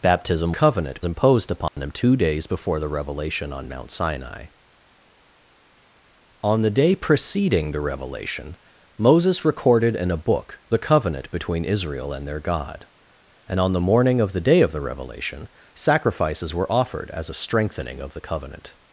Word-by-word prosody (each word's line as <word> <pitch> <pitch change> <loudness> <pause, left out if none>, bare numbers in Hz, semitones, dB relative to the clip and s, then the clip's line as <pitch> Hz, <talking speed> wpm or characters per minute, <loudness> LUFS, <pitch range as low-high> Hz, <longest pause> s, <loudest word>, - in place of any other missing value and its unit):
Baptism 90 -2 +2
covenant 85 - +1
imposed 105 +5 +3
upon - - -5
them 70 +1 -7
two 125 +1 +3
days 80 -9 0
before 75 - -3
the 75 -1 -4
revelation 75 0 -5
on 65 -1 -10
Mount - - -12
Sinai. - - -5 2.0
On 105 +1 +2
the 110 -1 +3
day 155 - +4
preceding 155 - +2
the 75 - -4
revelation 70 -2 -7 0.4
Moses 170 +9 +5
recorded 120 -6 +4
in 90 -2 -2
a 85 - 0
book 80 - -2
the 115 - +3
covenant 90 - +1
between 85 -1 -4
Israel 75 -8 -3
and 70 +1 -9
their 75 +1 -7
God, 80 -3 -5 0.6
and 95 - -1
on 95 0 +2
the 90 -1 0
morning 125 +3 +4
of 100 -2 +1
the 90 - -3
day - - +6
of - - +4
the 75 - -5
revelation, 65 -2 -8 0.2
sacrifices 80 +1 +1
were 90 +3 -3
offered 125 +2 -1
as 80 0 -6
a - - -9
strengthening 100 - -2
of 70 - -11
the - - -12
covenant. - - -10
85 Hz, 160 wpm, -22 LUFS, 75-115 Hz, 2.0 s, day